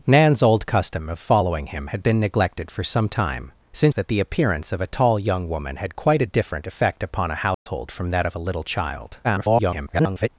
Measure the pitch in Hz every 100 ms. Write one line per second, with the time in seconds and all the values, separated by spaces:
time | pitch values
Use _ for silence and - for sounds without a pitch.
0 | - 139 156 139 120 110 - 107 - 82
1 | 78 85 - 113 92 80 71 - 71 101
2 | 117 110 104 110 92 - 82 - - 120
3 | 107 - 87 62 - _ _ - 151 123
4 | 95 104 95 - 135 78 - 87 90 -
5 | 123 107 104 92 85 80 69 69 98 -
6 | 151 156 110 120 - 76 92 - 107 -
7 | 95 - 85 76 101 92 - 71 62 -
8 | 90 90 85 85 85 85 - - 78 67
9 | - - 123 98 104 113 98 82 71 -
10 | 160 95 -